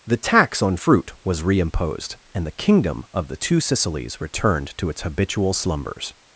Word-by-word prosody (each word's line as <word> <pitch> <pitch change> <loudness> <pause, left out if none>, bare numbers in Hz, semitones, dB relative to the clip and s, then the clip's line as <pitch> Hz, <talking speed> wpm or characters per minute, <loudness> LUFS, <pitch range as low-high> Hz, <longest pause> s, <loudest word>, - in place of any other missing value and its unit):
The 120 +1 +2
tax 230 - +4
on 95 -2 +1
fruit 85 - +3
was 90 -4 -2
reimposed, 90 -3 -1 0.2
and 85 - -4
the 75 - -8
kingdom 205 0 +2
of - - -3
the - - -10
Two 170 -1 +2
Sicilies 115 - 0
returned 70 - -1
to - - -3
its - - -9
habitual 95 0 -1
slumbers. 70 -5 -4
95 Hz, 170 wpm, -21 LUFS, 80-120 Hz, 0.2 s, tax